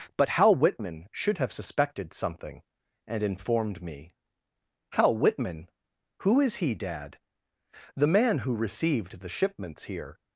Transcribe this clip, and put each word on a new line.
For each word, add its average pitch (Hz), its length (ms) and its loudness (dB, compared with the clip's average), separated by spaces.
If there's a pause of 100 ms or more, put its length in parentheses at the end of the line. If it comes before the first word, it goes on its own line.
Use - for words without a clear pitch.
(180)
But 143 120 4
Hal 196 260 6
Whitman 98 560 0
should - 260 -2
have 127 160 0
suspected - 580 -2
something 82 520 -6 (420)
and 110 160 -4
informed 104 640 -2
me." 76 280 -10 (800)
"Hal 151 220 4
Whitman? 107 540 -2 (520)
Who 233 200 4
is 262 140 0
he, 143 180 0
Dad?" 82 460 -6 (760)
"The 139 120 4
man 190 340 4
who 117 160 -2
received 110 640 -2
the 95 80 -10
shipments 92 560 -4
here. 82 380 -8 (160)